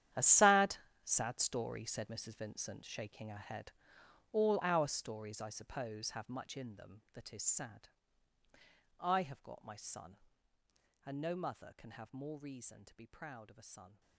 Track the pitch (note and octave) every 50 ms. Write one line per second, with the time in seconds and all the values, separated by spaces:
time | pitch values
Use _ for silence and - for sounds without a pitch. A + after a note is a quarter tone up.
0 | _ _ _ B2+ - - - - G#3+ G3+ G3+ G3 G3 G3+ - - - _ _ _
1 | _ - - - A#2 A#2 B2 - - - - B2 A2+ A#2 A#2+ A2+ A2 - - -
2 | G#2+ - A2+ A2 - A2+ G#2+ - G#2+ G#2 - - - - G2+ - - - - -
3 | A2 G#2 - - A2 G#2+ G#2 G#2 G2 - A2 G#2+ A2 - _ _ _ - - -
4 | - - - _ _ _ - A3 G#3+ G#3+ G#3 F#3+ - F3+ F3 E3 D3 C#3+ - -
5 | - - A2 G#2+ G#2+ G#2+ G#2 - A2 G#2+ - - C#3+ - - C#3+ B2+ A2+ G#2+ G#2+
6 | A2 - - A#2 G#2+ - B2+ C3 - - - C#3 C3 A#2 G#2 G2 F#2 G2+ F#2+ A2
7 | _ _ _ - - - A#2 G2+ - - - - C#3+ A#2 G#2+ G#2+ - - _ _
8 | _ _ _ _ _ _ _ _ _ _ - - - - - _ _ _ _ _
9 | F3 F3+ F#3 F#3 F3+ C3+ C#3 - _ - B2 - - A2+ G#2+ G#2 - - - A2
10 | F#2 E2+ G2 _ - _ _ _ _ _ _ _ _ _ _ _ _ _ _ _
11 | _ C#3+ C#3 C#3+ D3+ E3 F3+ F#3 F3 D3 A#2 - - - - - - - G#3+ -
12 | A2 - - C3 C#3 D3+ D#3 C#3+ C#3+ C#3+ C3+ B2 A#2 - G#2 G#2 G2+ - - -
13 | A#2 - - - E3+ D3+ C3 A#2 G#2+ G2+ G2+ - - - - A2 F#2 F#2+ G#2+ _
14 | _ _ _